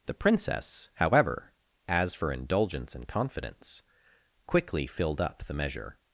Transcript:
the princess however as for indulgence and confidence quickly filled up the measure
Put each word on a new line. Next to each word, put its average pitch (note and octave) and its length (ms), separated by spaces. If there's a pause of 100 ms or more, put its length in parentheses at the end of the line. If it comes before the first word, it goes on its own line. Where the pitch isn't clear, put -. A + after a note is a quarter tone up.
the B2+ 80
princess - 800
however E2 580 (340)
as F2+ 260
for D2+ 180
indulgence C#2+ 640
and B1 120
confidence - 720 (640)
quickly D#2+ 420
filled D#2 320
up - 240
the D2+ 100
measure C#2 460 (140)